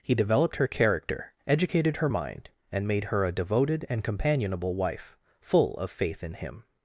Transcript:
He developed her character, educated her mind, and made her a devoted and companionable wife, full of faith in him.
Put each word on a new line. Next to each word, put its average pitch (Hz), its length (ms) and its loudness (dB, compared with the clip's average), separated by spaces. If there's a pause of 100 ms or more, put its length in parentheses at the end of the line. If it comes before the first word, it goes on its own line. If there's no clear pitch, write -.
He 123 140 0
developed 110 400 2
her 135 120 0
character, - 640 -2 (120)
educated 156 520 0
her 156 100 0
mind, 82 420 -4 (220)
and 101 160 -2
made 104 180 0
her 101 200 0
a 90 80 -2
devoted 117 560 -2
and 113 160 -2
companionable 98 720 -2
wife, 92 420 -4 (240)
full 147 380 6
of 92 120 -4
faith 82 320 -2
in 82 120 -8
him. 80 300 -10 (200)